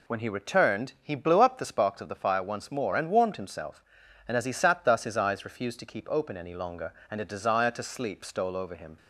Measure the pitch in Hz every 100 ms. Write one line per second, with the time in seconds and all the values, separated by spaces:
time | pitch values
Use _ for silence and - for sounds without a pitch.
0 | _ 113 113 98 - 190 143 101 135 _
1 | - 143 160 175 247 - 131 - 101 -
2 | 85 95 104 95 95 104 - 143 113 101
3 | 160 220 233 160 95 - 76 - _ _
4 | - - - 120 120 120 180 175 - 113
5 | 117 110 101 98 104 - 123 117 110 113
6 | - 156 151 95 87 87 87 87 82 -
7 | - 107 98 101 110 113 120 117 - -
8 | 120 92 - - 92 92 92 85 80 80